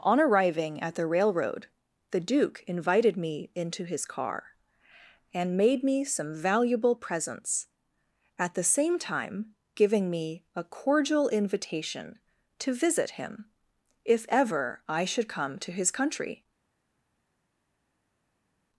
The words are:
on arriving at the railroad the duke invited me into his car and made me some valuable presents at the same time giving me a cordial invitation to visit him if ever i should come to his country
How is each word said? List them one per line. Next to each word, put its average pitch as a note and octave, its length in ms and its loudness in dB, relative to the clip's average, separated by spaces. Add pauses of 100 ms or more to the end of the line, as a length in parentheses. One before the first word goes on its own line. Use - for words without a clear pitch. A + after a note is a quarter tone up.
on A3+ 160 4
arriving F3 640 2
at E3 140 -6
the E3+ 100 -2
railroad E3+ 600 0 (420)
the F#3+ 100 0
duke A#3 460 2
invited F3+ 500 2
me E3 380 -4
into E3+ 300 -6
his E3+ 200 -6
car - 520 -8 (800)
and F3+ 220 0
made B3+ 260 4
me C4+ 200 0
some D#3 300 -4
valuable A#3 640 2
presents - 720 -6 (720)
at F3+ 160 -2
the - 80 0
same E4 340 2
time F#3+ 540 -6 (240)
giving G3+ 340 4
me E3 340 -4 (120)
a F3 80 -4
cordial D4 640 2
invitation F#3+ 880 -4 (400)
to - 160 -2
visit D#4+ 380 0
him - 340 -12 (580)
if A3+ 240 2
ever F#3+ 640 0
i E3+ 160 0
should A3 220 -2
come C#3+ 320 -4
to - 120 -10
his F#3 200 0
country - 540 -4 (2250)